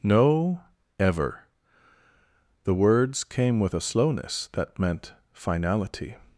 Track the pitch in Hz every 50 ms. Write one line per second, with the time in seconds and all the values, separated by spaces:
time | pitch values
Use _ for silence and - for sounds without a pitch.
0 | - 104 101 110 127 147 156 160 165 180 180 175 - _ _ _ _ _ _ -
1 | 98 95 85 82 73 62 - - _ _ _ _ _ _ _ _ _ _ _ _
2 | _ _ _ _ _ _ _ _ _ _ _ _ _ 98 92 92 98 104 113 120
3 | 131 131 135 - - _ - - 123 123 120 110 101 90 - 82 - - - 113
4 | 131 160 139 - - - - - - - - - 87 - _ - 92 90 82 -
5 | - - - _ _ _ _ - - 98 85 85 85 85 98 107 95 90 - -
6 | - 67 - - - _ _